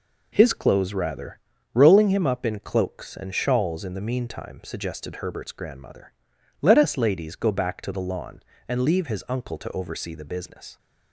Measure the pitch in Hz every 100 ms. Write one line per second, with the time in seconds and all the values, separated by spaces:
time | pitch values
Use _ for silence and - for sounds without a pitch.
0 | _ _ _ - 233 - 123 98 95 101
1 | 85 71 69 - _ _ _ 120 147 196
2 | 208 190 160 123 117 107 - 117 95 -
3 | - - 95 - - 127 92 82 95 92
4 | 107 123 120 - - - - 104 95 -
5 | 95 - 92 85 - - 82 67 67 -
6 | - _ _ _ _ _ 151 247 294 -
7 | 113 87 80 - 113 101 92 - - 92
8 | 92 90 57 52 _ _ - 123 131 185
9 | 151 101 - 127 - 80 - 95 90 82
10 | 85 80 78 90 87 - - - _ _
11 | _